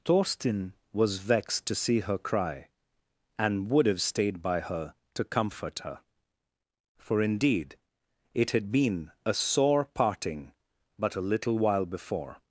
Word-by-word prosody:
Thorstein 125 - +2 0.2
was 105 -2 +2
vexed 95 - +1
to - - 0
see 120 -1 +3
her 100 -1 -2
cry, - - -3 0.7
and 105 -2 0
would 150 +2 +6
have 95 -4 +2
stayed 100 -2 0
by 90 0 0
her 80 -3 -6 0.2
to - - -2
comfort 105 -3 -3
her: - - -9 1.0
for 110 -1 0
indeed 105 - +1 0.6
it 120 - +2
had 105 -4 0
been 100 - +1 0.2
a - - +2
sore 145 0 +4
parting 85 - -2 0.4
but - - -1
a 95 0 -3
little 110 +2 +1
while 100 -3 +3
before. 90 +1 -7
105 Hz, 140 wpm, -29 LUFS, 95-115 Hz, 1.0 s, would